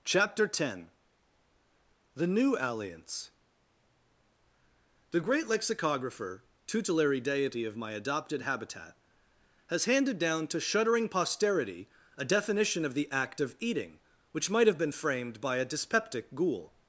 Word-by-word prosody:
CHAPTER 205 +3 +4
ten 100 - -2 1.3
THE 170 - 0
NEW 235 +8 +3
ALLIANCE 105 -10 -5 1.8
The 170 - +3
"Great 270 - +1
Lexicographer" 155 - -1 0.2
tutelary 155 - +2
deity 135 -3 -1
of 110 0 -8
my 110 -1 -7
adopted 140 +7 -3
habitat - - -6 0.7
has 170 -1 +1
handed 270 0 +3
down 160 -2 +1
to 165 +2 -1
shuddering 225 +7 +3
posterity 195 +2 0 0.3
a - - -4
definition 205 -2 +2
of 145 -4 -3
the 145 0 -1
act 135 0 -1
of 140 -4 -2
eating 225 - -4 0.3
which 155 +2 -1
might 230 +3 +5
have 210 -7 +5
been 165 -3 +1
framed 120 -6 -3
by 130 -2 0
a 130 - 0
dyspeptic 220 - -1
ghoul. 360 +3 -2
160 Hz, 130 wpm, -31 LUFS, 130-215 Hz, 1.8 s, might